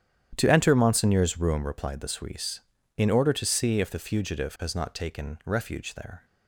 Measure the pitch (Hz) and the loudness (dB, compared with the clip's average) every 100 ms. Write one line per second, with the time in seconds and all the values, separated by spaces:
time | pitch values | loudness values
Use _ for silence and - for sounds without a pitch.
0 | _ _ _ - - 156 160 131 113 110 | _ _ _ 0 4 6 6 6 6 4
1 | 107 98 87 85 85 76 71 - 69 69 | 4 4 2 0 0 0 -4 -6 -8 -8
2 | - - - - - - _ _ _ - | -10 -10 -10 -10 -10 -12 _ _ _ -2
3 | 104 113 143 131 110 - 120 110 92 85 | 2 4 2 0 -2 0 0 0 -2 -6
4 | - 107 95 78 69 - 82 87 78 - | -4 -4 -2 -4 -6 -6 -6 -4 -6 -6
5 | 82 - 71 78 - 110 - - - - | -8 -6 -10 -10 -4 -4 -4 -10 -10 -14
6 | - 90 _ _ | -16 -16 _ _